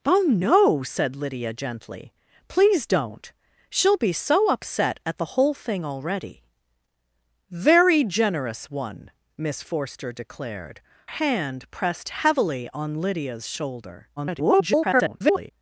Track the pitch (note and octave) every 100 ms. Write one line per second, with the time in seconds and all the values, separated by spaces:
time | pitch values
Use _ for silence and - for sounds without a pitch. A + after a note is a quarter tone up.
0 | - F#4+ F4+ G3+ F#3 F#4 F#4+ D3 C3 -
1 | C#3 C#3 C#3+ B2+ A#2 A#2 C3+ A#2 - F#2+
2 | - _ _ _ _ - G4+ F#4 - E3+
3 | A#2 G#2+ - _ _ _ _ - F#4+ G4+
4 | G#3+ E3 - E4 G#4+ C4 - - D3 -
5 | - - D#3+ - C#4 C#4 - G3 D#3 C3+
6 | D3 F#3+ G#2 - _ _ _ _ _ _
7 | _ _ _ _ _ F3 A3 E4+ F4+ D#4+
8 | A#3 F3+ A3 E3 B2+ A2 - C#3 A#2+ G2+
9 | - _ _ - D#3 - - D#3+ C#3 -
10 | B2+ A#2+ A#2 - B2+ G2+ E2 - _ _
11 | - - D4+ A3+ C#3+ C3 - - F3+ F3
12 | - - D#4 D4 F#3+ C3 A#2+ D3 D3+ D3+
13 | F#3 F3 C3+ A#2 - - C#3+ B2 F#2 F2
14 | - - C#3+ B2+ D#3 G4 D#3+ D4+ C4 B3
15 | - - B3 G4 - _